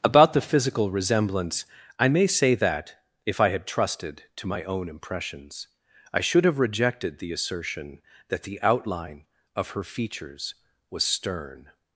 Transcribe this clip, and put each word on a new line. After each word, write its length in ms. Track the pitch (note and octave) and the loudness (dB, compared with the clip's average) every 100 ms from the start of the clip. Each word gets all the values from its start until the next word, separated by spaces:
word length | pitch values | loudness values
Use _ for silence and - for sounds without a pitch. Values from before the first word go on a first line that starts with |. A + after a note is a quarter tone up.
About 300 | A2+ C#3+ D#3+ | 8 8 8
the 80 | D3 | 6
physical 480 | - D3+ B2+ A#2+ G2+ | 2 2 2 0 0
resemblance, 760 | G2 F#2 A2+ G#2 F#2+ F2 - - - - - | 0 2 2 2 0 -2 -6 -10 -20 -20 0
I 80 | C3 | 2
may 180 | D#3 | 4
say 300 | F#3+ - C3 | 2 4 4
that, 400 | A#2 F#2+ D2+ - - _ _ | 4 2 0 -8 -20 _ _
if 160 | - - | -6 2
I 100 | G#2 | 2
had 180 | F2+ - | 2 -4
trusted 560 | - G2+ - D#2+ D2 - - | -2 -2 -2 -10 -12 -18 -10
to 100 | G2+ | -6
my 160 | G2 | -6
own 260 | E2+ F#2+ F2+ | -4 -6 -6
impressions, 800 | D#2 - F#2 - D2 C#2+ - - _ _ _ - | -10 -8 -8 -8 -12 -16 -16 -18 _ _ _ -4
I 100 | F2+ | -2
should 220 | - F3 | 2 4
have 140 | F3 C#3 | 4 2
rejected 640 | A#2+ G#2 B2 - F2+ D2 | 0 2 0 0 -8 -6
the 120 | E2+ | -8
assertion 720 | D#2+ - F2+ E2 - D2 C#2 _ - _ | -6 -6 -6 -8 -10 -12 -16 _ -20 _
that 120 | F2 | -6
the 180 | - G2 | -6 0
'outline 600 | G#2 B2 G#2+ F2 D#2+ D2 _ _ _ | 2 2 0 -6 -8 -14 _ _ _
of 160 | - F#2 | -8 -6
her 120 | G2+ | -8
features 720 | F#2 - A2 - C#2+ C#2+ - - _ _ _ | -8 -8 -8 -8 -14 -12 -14 -14 _ _ _
was 140 | E2 | -6
stern.' 680 | - - G#2 F2 C#2+ C2 C#2 _ _ | -2 -2 -4 -6 -8 -16 -20 _ _